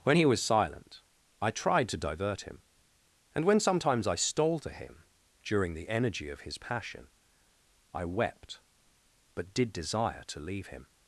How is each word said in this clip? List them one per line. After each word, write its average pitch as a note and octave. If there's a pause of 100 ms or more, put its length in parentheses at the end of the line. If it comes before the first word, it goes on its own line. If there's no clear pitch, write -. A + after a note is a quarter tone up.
When C#3+
he E3+
was A#2+
silent G2 (400)
I A2
tried D3
to G2
divert D#2+
him, - (760)
and D3+
when G#3
sometimes D3+
I F#2
stole D#3+
to -
him - (380)
during F#2+
the D#2+
energy A2+
of C#2+
his -
passion - (840)
I F2
wept - (760)
but F#2
did B2
desire E2+
to -
leave F#2+
him. C2+ (220)